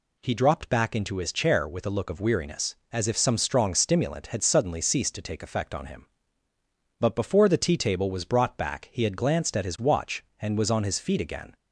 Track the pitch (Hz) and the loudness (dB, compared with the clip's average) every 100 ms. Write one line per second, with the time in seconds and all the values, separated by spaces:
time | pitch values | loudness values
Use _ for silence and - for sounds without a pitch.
0 | _ _ - 110 135 160 - 120 113 113 | _ _ -4 4 4 4 0 0 2 -2
1 | 98 95 87 - 165 110 76 87 101 101 | -2 -4 -4 -2 2 2 0 -6 -4 -4
2 | 92 78 107 107 73 73 - - _ 120 | -4 -2 0 0 -2 -6 -8 -8 _ -4
3 | 107 104 - 113 - 131 104 82 - 170 | -2 0 0 0 2 2 2 0 2 2
4 | 92 71 - 110 - 160 98 82 - 143 | 2 -6 -8 -4 2 2 0 -4 -2 0
5 | 104 - - 80 - 104 80 76 67 62 | -2 -6 -10 -10 -6 -6 -6 -10 -10 -16
6 | - _ _ _ _ _ _ _ _ _ | -20 _ _ _ _ _ _ _ _ _
7 | 117 - 120 196 208 170 - 175 110 92 | 0 0 2 6 6 4 2 0 0 0
8 | 98 92 87 123 123 - 78 71 - - | 0 -2 0 2 2 -2 -6 -6 -10 -2
9 | 107 95 123 165 156 107 92 82 123 107 | -2 0 0 0 0 -2 -4 -2 0 0
10 | - - _ _ 107 107 107 113 101 - | -2 -10 _ _ -4 0 2 2 0 -2
11 | - 190 80 71 - _ _ | -2 -2 -2 -8 -12 _ _